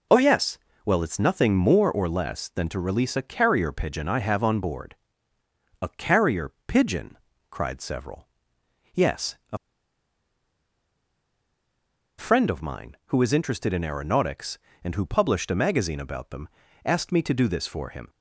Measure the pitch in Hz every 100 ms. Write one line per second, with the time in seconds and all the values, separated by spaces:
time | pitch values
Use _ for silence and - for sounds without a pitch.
0 | _ 240 277 - - - _ _ - 90
1 | 82 - 117 - 117 95 90 190 202 101
2 | 87 87 71 55 - - 82 101 90 101
3 | 123 135 - - 233 143 80 - 78 76
4 | 76 120 104 104 110 110 90 65 - -
5 | _ _ _ _ _ _ _ _ 90 -
6 | - 190 196 92 73 _ - 240 269 85
7 | 52 - _ _ _ - 65 67 - 64
8 | 67 50 _ _ _ _ _ _ _ -
9 | 160 - - - _ - _ _ _ _
10 | _ _ _ _ _ _ _ _ _ _
11 | _ _ _ _ _ _ _ _ _ _
12 | _ - - 247 202 76 76 57 57 -
13 | _ 131 120 147 - 117 113 90 82 71
14 | 76 123 87 69 - - _ _ 87 87
15 | 95 - 190 95 - 92 156 165 85 73
16 | 67 65 - 67 76 _ _ _ - 165
17 | - 175 160 127 120 82 - 80 69 69
18 | 57 _